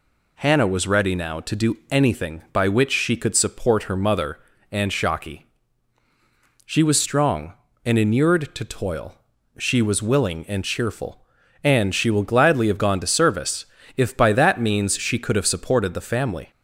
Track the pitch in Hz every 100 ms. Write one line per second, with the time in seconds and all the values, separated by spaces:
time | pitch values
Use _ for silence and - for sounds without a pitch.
0 | _ _ _ _ 143 151 104 92 92 101
1 | 95 90 82 80 - 107 113 - _ 139
2 | 135 98 85 82 - 101 98 104 135 -
3 | - 117 113 - 101 - 127 107 - 95
4 | 104 98 73 - _ _ _ 104 101 -
5 | 95 78 80 73 _ _ _ _ _ _
6 | _ _ _ _ _ _ - - 156 143
7 | - 143 147 82 76 - _ _ 120 113
8 | 107 117 160 175 143 - 107 - 98 78
9 | 55 - _ _ _ - - 127 107 98
10 | 104 143 107 80 82 101 92 - 117 -
11 | - - _ _ _ _ 143 135 98 -
12 | 117 104 98 120 151 143 110 95 104 95
13 | 87 - 165 90 67 - - _ - -
14 | 123 - 117 104 170 - 113 104 101 -
15 | - 117 - 104 - 87 - 127 98 87
16 | - 117 135 80 - _